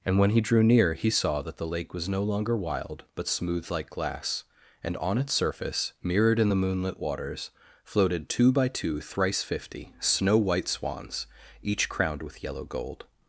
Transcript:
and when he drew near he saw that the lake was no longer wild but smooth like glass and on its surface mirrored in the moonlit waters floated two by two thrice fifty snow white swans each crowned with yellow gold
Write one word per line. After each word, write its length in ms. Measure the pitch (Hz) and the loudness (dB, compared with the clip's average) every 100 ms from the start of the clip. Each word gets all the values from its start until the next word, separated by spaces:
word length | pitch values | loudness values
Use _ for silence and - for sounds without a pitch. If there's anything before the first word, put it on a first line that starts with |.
and 120 | 92 98 | 2 4
when 140 | 101 | 6
he 100 | 117 | 4
drew 220 | 110 117 | 4 6
near 300 | 110 120 90 | 8 8 6
he 160 | 80 110 | 2 0
saw 320 | - 87 73 | 2 0 -2
that 140 | 73 - | -4 -6
the 100 | 82 | -4
lake 260 | 85 85 | -4 -6
was 160 | 87 85 | -6 -2
no 140 | 98 | -2
longer 340 | 104 104 107 117 | 0 -2 -2 -2
wild 460 | 85 67 69 76 - | -2 -4 -6 -10 -10
but 120 | - 87 | -8 -6
smooth 420 | - 87 87 82 | -4 -2 -2 -2
like 200 | 85 78 | -6 -4
glass 540 | - 76 - - - - _ _ _ | -4 -4 -4 -8 -8 -10 _ _ _
and 140 | - 90 | -6 -4
on 200 | 90 107 | -2 -2
its 160 | 139 | -2
surface 600 | - 82 - - - - _ | 0 -2 -2 -6 -6 -8 _
mirrored 380 | 87 90 110 110 | -2 2 4 4
in 100 | 104 | 2
the 80 | 98 | 2
moonlit 440 | 95 92 92 - | 0 0 -4 -4
waters 500 | 78 71 69 76 - _ _ _ | -6 -4 -6 -8 -12 _ _ _
floated 460 | - 104 95 87 73 | -2 2 2 2 -4
two 220 | - 123 | 4 4
by 160 | 131 131 | 4 0
two 340 | - 90 76 | -2 -2 -4
thrice 400 | - - 95 98 | -6 -2 0 -2
fifty 500 | - 76 - 64 71 - | -4 -6 -6 -12 -14 -6
snow 380 | - - 98 107 | -2 2 4 4
white 300 | 98 90 - | 4 0 -2
swans 580 | - 69 67 - - - - - - | -4 -4 -6 -8 -10 -12 -18 -20 -8
each 280 | 104 104 - | -4 -2 -4
crowned 320 | - 85 73 | -2 -2 -2
with 220 | 78 - | -10 -10
yellow 200 | 69 69 | -8 -8
gold 420 | 71 71 64 71 - _ | -6 -6 -6 -10 -16 _